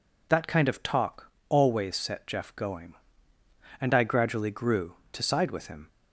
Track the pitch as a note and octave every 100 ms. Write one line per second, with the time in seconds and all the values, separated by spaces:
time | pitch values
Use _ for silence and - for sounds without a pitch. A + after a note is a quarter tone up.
0 | _ _ _ E3 - E3 C#3 - - C3+
1 | G#2 - - _ _ D3 C#3 A2+ G2 -
2 | - G#2 - G2+ - - G#2 F2 E2+ -
3 | _ _ _ _ _ _ - - C3 B2
4 | A2+ B2+ A#2 A2+ G#2+ G2+ A#2+ G#2+ E2+ -
5 | _ - - C#3+ F3+ F2 - D#2 D2+ _
6 | _